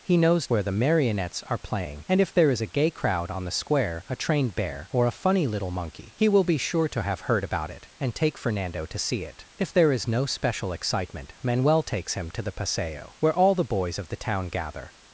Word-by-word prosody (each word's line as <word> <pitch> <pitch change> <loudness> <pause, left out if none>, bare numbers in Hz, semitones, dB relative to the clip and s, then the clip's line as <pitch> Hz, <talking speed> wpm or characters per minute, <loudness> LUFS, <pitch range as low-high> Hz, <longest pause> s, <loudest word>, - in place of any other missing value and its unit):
He 180 -3 +4
knows 165 -1 +4
where 110 -4 +2
the 100 +1 -2
marionettes 120 - +1
are - - -3
playing, 75 0 -6
and 185 +1 +3
if 195 - +3
there 165 -5 +6
is 125 -4 +1
a 110 - -5
gay 150 +3 +4
crowd 90 - -2
on 95 -1 -5
the 90 - -1
square, 100 - 0
a 130 - -4
trained 140 - +1
bear - - -5
or 120 -1 +3
a 120 - +2
funny 190 0 +2
little 100 -6 -3
monkey, 90 -3 -8
he 215 - +4
will 200 -2 +6
be 170 -3 +2
sure 160 +4 +1
to - - -3
have 100 -3 -3
heard - - +1
about - - -3
it, - - -14
and 125 -4 -2
take 155 -2 0
Fernando 95 - -3
to - - -8
see - - -1
it. - - -14
If 195 - -2
there 165 -5 +6
is 120 -6 -1
no 120 +4 +1
special 130 - -2
excitement, - - -4
Manuel 135 +6 +3
takes 95 - -3
him 85 -4 -6
to - - -5
the - - -5
paseo, 80 -3 -4
where 155 +1 +3
all 190 +2 +6
the 180 -2 +1
boys 95 - -2
of 90 - -9
the - - -6
town 95 -5 -3
gather. - - -7
125 Hz, 240 wpm, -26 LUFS, -, -, there